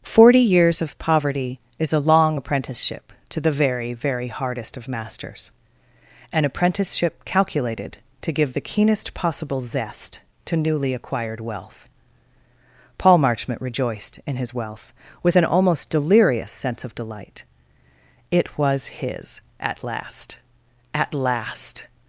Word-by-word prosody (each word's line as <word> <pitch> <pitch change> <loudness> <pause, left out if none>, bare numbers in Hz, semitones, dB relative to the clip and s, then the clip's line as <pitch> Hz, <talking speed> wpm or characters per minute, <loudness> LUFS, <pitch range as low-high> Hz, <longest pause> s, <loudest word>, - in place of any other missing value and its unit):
Forty 240 +3 +8
years 175 -8 +6
of 160 -3 -5
poverty 140 -5 -1 0.2
is 160 -1 +3
a 155 - +4
long 155 +1 +4
apprenticeship 135 -3 -1 0.2
to - - -1
the 160 - +1
very 125 -5 -1
very 125 0 -3
hardest 125 -1 -3
of 125 -1 -12
masters, 115 -3 -3 0.8
an 155 -2 +2
apprenticeship 175 +3 +3
calculated 150 - -2 0.2
to - - -2
give 150 -3 0
the - - -3
keenest 210 0 +1
possible 155 -5 -2
zest 120 -2 -2 0.2
to 165 - -1
newly 155 -4 -1
acquired 115 -2 -6
wealth. 110 -5 -11 1.1
Paul 185 -2 +7
Marchmont 125 -3 -1
rejoiced 120 -4 -3
in 140 -3 -5
his 125 -1 -3
wealth 110 -1 -9 0.3
with 175 +1 +2
an 180 -2 +6
almost 180 -3 +2
delirious 155 - +4
sense 125 -3 -1
of 125 - -11
delight. 110 -4 -9 0.9
It 175 0 0
was 140 -3 +1
his - - -6 0.2
at - - -5
last. - - -5 0.6
At 150 - -1
last! 125 -5 -1
140 Hz, 130 wpm, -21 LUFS, 120-165 Hz, 1.1 s, Forty